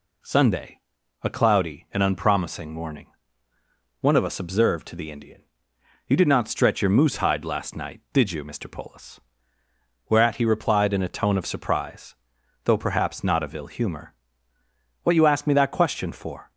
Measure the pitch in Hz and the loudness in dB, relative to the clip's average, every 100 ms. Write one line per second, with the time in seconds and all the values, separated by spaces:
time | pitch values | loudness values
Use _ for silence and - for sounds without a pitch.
0 | _ _ - 139 131 85 65 - _ _ | _ _ 0 2 4 0 -8 -20 _ _
1 | _ _ 110 - 113 101 87 - _ 101 | _ _ -8 2 2 4 0 -8 _ 0
2 | 98 92 110 101 85 - 78 80 82 - | 0 2 2 2 0 -8 -10 -8 -8 -10
3 | - _ _ _ _ _ _ _ _ _ | -16 _ _ _ _ _ _ _ _ _
4 | 139 151 90 - 85 95 113 82 - 87 | 2 2 0 -6 -4 2 2 0 -8 -10
5 | 80 73 69 - _ _ _ _ _ _ | -10 -12 -16 -20 _ _ _ _ _ _
6 | _ 147 160 135 113 - 117 - 98 104 | _ 2 4 2 0 2 2 4 2 4
7 | 151 - 82 76 80 73 - 85 73 76 | 2 2 0 0 -4 -6 -8 -10 -10 -12
8 | _ 139 104 80 69 - - - - - | _ 0 0 -2 -8 -12 -12 -12 -14 -16
9 | - - _ _ _ _ _ _ _ _ | -20 -20 _ _ _ _ _ _ _ _
10 | _ 110 117 - 113 110 - 104 104 98 | _ 2 2 2 0 0 2 2 2 0
11 | 92 - 104 95 - 92 - 78 73 - | -2 -2 0 0 -2 -8 -2 -2 -2 -14
12 | - _ _ _ _ _ - 107 104 95 | -20 _ _ _ _ _ -2 0 0 -2
13 | 92 - 95 85 82 78 71 - 113 80 | -2 -2 0 0 -2 -8 -10 -4 -4 -4
14 | - _ _ _ _ _ _ _ _ _ | -12 _ _ _ _ _ _ _ _ _
15 | - 170 156 147 - 139 139 - 170 - | 0 4 4 2 2 2 0 0 -2 0
16 | 87 - 82 73 - | -8 -6 -10 -10 -16